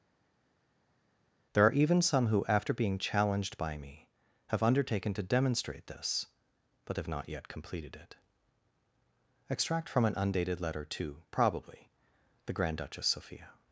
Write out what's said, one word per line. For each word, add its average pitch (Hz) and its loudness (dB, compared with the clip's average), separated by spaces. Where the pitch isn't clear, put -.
There 107 8
are 110 8
even 151 4
some 127 2
who 107 4
after 107 2
being 98 0
challenged 101 0
by 78 -4
me 71 -14
have 107 0
undertaken 117 2
to 101 -2
demonstrate 123 0
this - -6
but 95 -4
have 85 -4
not 73 -4
yet 76 -8
completed 76 -10
it. - -20
Extract 160 -2
from 120 4
an 107 2
undated 90 0
letter 78 -4
to 76 -8
(probably) - -2
the 98 -6
Grand 82 0
Duchess - -8
Sophia. - -6